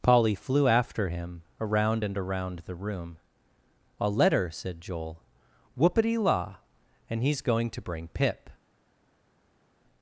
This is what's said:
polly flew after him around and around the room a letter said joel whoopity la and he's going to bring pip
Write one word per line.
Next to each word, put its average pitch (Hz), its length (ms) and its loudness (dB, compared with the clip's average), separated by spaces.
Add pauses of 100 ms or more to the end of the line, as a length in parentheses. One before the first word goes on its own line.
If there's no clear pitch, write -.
polly 120 300 6
flew 135 340 0
after 113 420 2
him 87 340 -6 (160)
around 107 460 0
and 101 140 -4
around 92 460 -4
the 92 120 -10
room 87 420 -8 (840)
a 104 120 0
letter 110 420 2
said 82 300 -8
joel 82 400 -6 (520)
whoopity 220 440 2
la 95 400 0 (520)
and 113 120 -2
he's 139 200 0
going 117 280 0
to - 120 -8
bring 82 280 -8
pip - 400 -4 (1500)